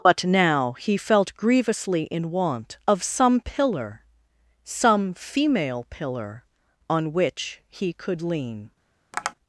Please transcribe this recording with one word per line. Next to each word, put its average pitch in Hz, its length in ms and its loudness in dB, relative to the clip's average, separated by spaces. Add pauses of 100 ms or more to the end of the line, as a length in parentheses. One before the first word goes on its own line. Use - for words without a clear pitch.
But 175 220 4
now 165 480 4
he 202 240 -2
felt 202 400 2
grievously 214 680 0
in 165 260 -4
want 160 480 -4 (100)
of 196 160 2
some 247 380 2
pillar, 135 600 -4 (600)
some 208 480 2
female 175 800 -2
pillar, 117 540 -8 (440)
on 160 240 0
which - 560 -2
he 185 240 -6
could 165 300 -6
lean. 123 480 -6 (800)